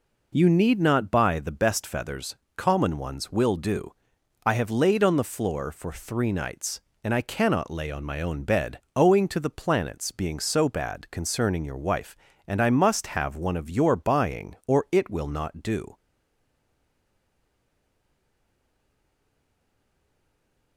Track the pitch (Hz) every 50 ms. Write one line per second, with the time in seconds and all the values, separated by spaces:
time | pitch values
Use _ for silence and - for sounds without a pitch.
0 | _ _ _ _ _ _ - 139 175 175 170 175 208 233 254 202 165 156 143 131
1 | 110 92 - 117 117 98 85 80 69 80 76 71 110 113 104 - - - - 71
2 | 60 73 69 67 64 - - _ _ _ _ - - 185 185 190 139 92 80 73
3 | - 131 135 135 - - - 107 127 120 98 82 76 104 101 - - - _ _
4 | _ _ _ _ _ _ _ _ _ 110 113 117 120 104 113 120 151 185 208 220
5 | 208 190 170 143 120 - - - 117 95 78 71 67 73 82 - - 90 76 -
6 | - - 113 120 123 113 98 87 69 62 - _ - - - - _ _ _ _
7 | - 107 117 123 - - - - 220 226 156 90 - - 82 80 78 76 71 71
8 | 73 73 71 76 82 87 80 71 69 101 110 95 67 58 - - _ _ _ 131
9 | 156 180 190 202 196 180 - 170 147 147 _ - - 175 160 117 82 65 52 _
10 | - - - - 95 85 78 73 - - - - 156 143 - 82 67 57 50 -
11 | - _ - 92 82 - - - 120 104 92 85 78 71 65 64 73 90 95 62
12 | - - - _ _ _ _ _ _ - 101 101 117 117 120 135 180 214 214 -
13 | - - - 90 71 69 69 76 85 92 90 85 76 78 87 113 156 165 127 85
14 | - - 135 147 123 80 64 55 50 50 - _ _ - 131 139 - _ - 190
15 | - - 104 82 76 73 73 76 78 82 - 80 - 110 110 82 - - - _
16 | _ _ _ _ _ _ _ _ _ _ _ _ _ _ _ _ _ _ _ _
17 | _ _ _ _ _ _ _ _ _ _ _ _ _ _ _ _ _ _ _ _
18 | _ _ _ _ _ _ _ _ _ _ _ _ _ _ _ _ _ _ _ _
19 | _ _ _ _ _ _ _ _ _ _ _ _ _ _ _ _ _ _ _ _
20 | _ _ _ _ _ _ _ _ _ _ _ _ _ _ _